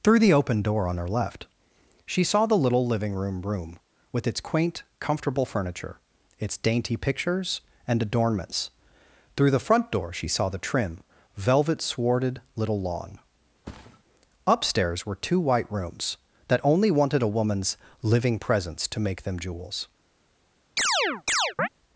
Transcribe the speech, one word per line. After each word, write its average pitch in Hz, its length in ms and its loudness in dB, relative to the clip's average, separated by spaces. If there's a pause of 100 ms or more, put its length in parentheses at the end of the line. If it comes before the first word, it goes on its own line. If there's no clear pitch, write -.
Through 220 160 6
the 208 140 8
open 131 300 4
door 107 240 0
on 87 100 -2
her 87 100 -2
left 101 400 -4 (600)
she - 160 0
saw 208 220 2
the 220 120 4
little 127 300 4
living 104 260 0
room 95 300 -2
room 92 340 -4 (360)
with 123 160 0
its - 120 -2
quaint, 165 440 -2 (160)
comfortable 139 440 0
furniture, - 540 -6 (400)
its 104 180 -6
dainty 113 400 0
pictures 175 640 -2 (260)
and 120 140 2
adornments. 113 680 -2 (680)
Through 143 140 6
the 135 80 2
front 233 320 2
door 87 220 -2
she - 160 -6
saw 101 200 0
the 92 160 -6
trim, 98 380 -2 (340)
velvet 143 460 2
swarded 127 580 -2 (140)
little 110 260 -2
lawn. 87 380 -6 (1300)
Upstairs 92 580 0
were 101 120 -6
two - 240 -2
white 127 320 0
rooms 92 440 -6 (320)
that 123 140 4
only 180 300 4
wanted 143 320 2
a 104 100 0
woman's 107 420 0 (280)
living 113 340 2
presence 92 480 -2
to - 140 -6
make 98 240 -2
them 92 160 -4
jewels. 87 480 -10 (2000)